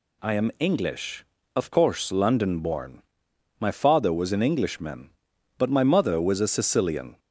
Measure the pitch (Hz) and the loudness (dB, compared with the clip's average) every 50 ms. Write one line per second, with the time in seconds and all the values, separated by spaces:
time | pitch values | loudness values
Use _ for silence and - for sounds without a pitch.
0 | _ _ _ _ - 107 107 104 107 113 - _ 151 185 185 117 92 78 64 - | _ _ _ _ -4 -2 0 0 0 -2 -2 _ -2 0 0 0 -2 -4 -4 -6
1 | - - - - _ _ _ _ _ _ _ 131 - - - 165 170 131 - - | -12 -12 -14 -16 _ _ _ _ _ _ _ -6 -6 0 2 4 4 4 2 -2
2 | - - 95 95 98 110 131 117 104 95 90 82 80 85 80 71 64 67 62 - | -6 -2 0 2 2 2 2 2 0 0 -2 -2 -2 -4 -4 -4 -8 -10 -16 -20
3 | _ _ _ _ _ _ _ _ _ _ _ _ 110 104 - - - 139 156 151 | _ _ _ _ _ _ _ _ _ _ _ _ -4 -4 -4 2 2 4 4 4
4 | 117 90 82 85 90 92 101 101 110 135 - 139 98 85 - - 78 78 67 62 | 2 0 0 0 -2 -2 0 0 0 0 0 0 -2 -4 -4 -8 -10 -10 -10 -12
5 | 65 - _ _ _ _ _ _ _ _ _ _ 127 123 139 135 131 135 160 196 | -16 -20 _ _ _ _ _ _ _ _ _ _ -2 0 2 2 4 4 4 4
6 | 165 110 85 80 85 92 98 95 107 101 - - 110 - - 120 98 85 78 69 | 4 2 0 0 0 0 0 0 0 -2 -2 -2 -4 0 0 0 0 0 -2 -4
7 | 64 62 58 _ _ _ | -8 -10 -18 _ _ _